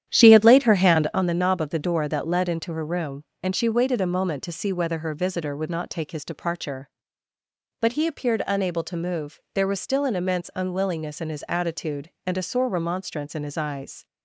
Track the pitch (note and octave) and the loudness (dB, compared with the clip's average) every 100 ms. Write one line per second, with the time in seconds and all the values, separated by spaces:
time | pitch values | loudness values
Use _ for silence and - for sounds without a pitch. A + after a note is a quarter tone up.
0 | _ - A3+ A3 A3 C4+ A#3+ G3 F#3 D#3+ | _ 8 10 12 10 8 6 4 6 4
1 | F#3 F#3+ F3 F3 F3+ F3+ D3 D#3+ F3 E3+ | 2 0 0 0 0 0 -2 -2 -2 -2
2 | D3+ D3 - F3 F3 E3 F3+ D#3+ D3+ F3 | -2 -4 -2 -2 0 -4 -6 -8 -4 -4
3 | D#3 C#3 - _ F#3 F#3 A#3 A3+ B3+ A#3 | -4 -8 -14 _ -6 -2 0 0 0 0
4 | F3+ F3+ F#3 E3+ - E3 G3+ F3+ E3+ D#3+ | 0 0 -2 -4 -8 -6 -4 -2 -2 -4
5 | D#3 D3+ F3+ F3+ D3+ C#3+ D#3 E3 - - | -6 -4 -4 -2 -6 -6 -4 -6 -6 -8
6 | D#3 D#3 - D3+ F3 E3+ - C3 C3 _ | -8 -8 -8 -6 -6 -6 -8 -8 -12 _
7 | _ _ _ _ _ _ _ _ A3+ B3+ | _ _ _ _ _ _ _ _ -2 0
8 | D#4+ - B3 A3 - G3 F#3 E3+ E3 E3+ | -2 0 -2 0 0 0 0 -2 -4 -4
9 | F3 E3+ D3 - _ - F#3+ G3 - C4+ | -2 -4 -6 -12 _ -2 0 -2 -2 0
10 | C#4+ F#3+ F#3 F3+ - F#3+ F#3 F#3 G3 E3 | 0 0 0 -2 -4 -6 -4 -2 -2 -2
11 | D3+ - D#3 D3+ - F3 E3+ E3 D#3+ C#3+ | -6 -6 -6 -6 -4 -2 -2 -4 -6 -6
12 | D3 _ - F3+ F3+ B3 B3+ F3+ E3 F#3 | -8 _ -6 -4 -4 -2 -2 -2 -2 -4
13 | - D#3 C#3+ D3+ D3 D3+ D3+ C#3 C3+ - | -6 -8 -6 -6 -6 -4 -4 -6 -10 -16
14 | - _ | -20 _